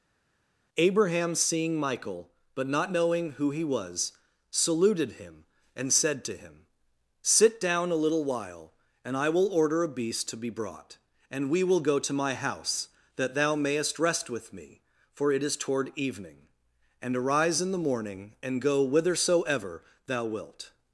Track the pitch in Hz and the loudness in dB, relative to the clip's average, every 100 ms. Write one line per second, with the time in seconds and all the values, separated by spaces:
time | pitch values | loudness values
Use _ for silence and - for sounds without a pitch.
0 | _ _ _ _ _ _ _ - 180 196 | _ _ _ _ _ _ _ 2 4 6
1 | 196 170 170 160 - 165 165 160 139 117 | 4 2 0 0 0 0 0 0 -2 -2
2 | 107 87 85 _ _ - 135 147 185 175 | -6 -10 -12 _ _ -6 -2 0 0 0
3 | 170 170 170 135 143 147 160 123 92 87 | 2 0 -2 -2 -2 0 -2 -2 -4 -6
4 | - _ _ _ _ - - 165 196 185 | -6 _ _ _ _ -2 0 4 4 2
5 | 123 101 90 78 _ _ _ - 131 - | -4 -6 -16 -18 _ _ _ -8 0 2
6 | 156 139 - 90 87 80 _ _ _ _ | 2 -2 -8 -12 -14 -20 _ _ _ _
7 | _ _ - - 220 220 180 175 175 165 | _ _ 0 6 6 4 -2 0 0 2
8 | 156 160 139 120 95 85 80 _ _ _ | 2 2 0 -4 -6 -14 -18 _ _ _
9 | 123 135 151 170 190 175 156 165 170 127 | -6 0 2 4 4 4 2 2 0 -2
10 | 113 110 - 113 117 107 104 78 - - | -4 -4 -6 -6 -8 -6 -8 -10 -20 -20
11 | _ _ _ 131 139 175 180 180 147 143 | _ _ _ -6 0 2 4 4 4 2
12 | 139 139 139 123 131 87 - - - _ | 0 -2 -2 -2 -4 -4 -6 -6 -8 _
13 | _ - 127 131 151 151 143 147 147 - | _ -4 -2 2 2 2 0 0 -2 0
14 | 165 165 - 117 - 95 76 - _ _ | 0 0 -6 -8 -8 -18 -18 -20 _ _
15 | _ - 143 139 143 - - 135 135 - | _ -2 0 2 0 -4 -2 -2 -2 -4
16 | 135 101 87 71 71 _ _ _ _ _ | -6 -6 -14 -18 _ _ _ _ _ _
17 | 123 127 127 147 165 151 185 190 156 120 | -4 -2 2 2 4 0 -2 -2 -2 -2
18 | 107 95 104 _ 131 131 139 139 135 147 | -4 -10 -14 _ -6 -2 2 2 4 4
19 | 170 170 - 170 160 139 98 82 _ _ | 2 0 2 2 2 -2 -4 -12 _ _
20 | - 123 117 107 73 - - _ _ | -6 -4 -2 -6 -8 -16 -20 _ _